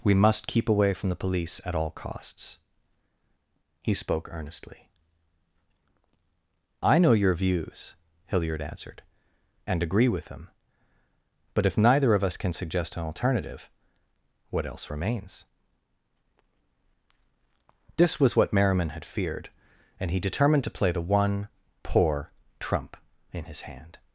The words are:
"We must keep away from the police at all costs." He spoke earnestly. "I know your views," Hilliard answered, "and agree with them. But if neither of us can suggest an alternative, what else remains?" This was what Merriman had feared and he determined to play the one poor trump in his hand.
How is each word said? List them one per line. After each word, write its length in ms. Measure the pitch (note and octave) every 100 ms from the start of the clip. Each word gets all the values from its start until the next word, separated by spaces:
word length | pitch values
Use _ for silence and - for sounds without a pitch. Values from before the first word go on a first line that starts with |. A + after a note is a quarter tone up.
"We 100 | G#2+
must 340 | G2 G#2+ - -
keep 200 | A#2 A2+
away 260 | G#2 G2+
from 160 | F#2+ F#2+
the 140 | F2
police 400 | F#2+ F#2 E2 -
at 100 | F2+
all 160 | E2 D#2
costs." 680 | - - - - - - - _ _ _ _ _ _ _ _ _ _ _ _
He 120 | -
spoke 380 | G2 - D#2+ -
earnestly. 560 | E2 D2 - - - _ _ _ _ _ _ _ _ _ _ _ _ _ _ _ _ _ _ _ _
"I 160 | F#2+ D3
know 140 | E3+
your 220 | A2 G2
views," 600 | E2+ F#2 F2+ - - - - _ _ _
Hilliard 360 | F#2 E2 D#2
answered, 400 | D2+ - - - _ _ _ _ _ _ -
"and 160 | F2+
agree 260 | E2 G2 B2
with 180 | F2+ -
them. 240 | C#2 E2+ _ _ _ _ _ _ _ _ _ _
But 120 | - F#2+
if 100 | -
neither 380 | A2 C#3 C3
of 80 | G#2
us 140 | F#2+ -
can 160 | F2+
suggest 440 | - E2 F2+ E2 -
an 60 |
alternative, 680 | D#2+ - B2+ A#2+ D2 - - _ _ _ _ _ _ _ _
what 160 | F2 D2+
else 260 | A#1+ -
remains?" 560 | D2+ F2+ A#2+ F#2 - - _ _ _ _ _ _ _ _ _ _ _ _ _ _ _ _ _ _ _ _ _ _ _ _ -
This 240 | - -
was 160 | A2 A#2
what 160 | G2+
Merriman 380 | G2 G2 F#2 E2
had 140 | D#2+
feared 460 | - - F2 D#2 - _ _ _ _ _
and 120 | F2
he 100 | F#2
determined 420 | F#2+ - C#3+ D3
to 60 | -
play 240 | - F#2+
the 80 | F2
one 480 | E2+ G2+ G2+ G2+ G2+ _ _ _
poor 480 | - A2 E2 D2 D2 _ _ _
trump 380 | - F2 C2 - _ _ _
in 140 | F2 D#2+
his 160 | D#2
hand. 360 | - C2 D#2+ - _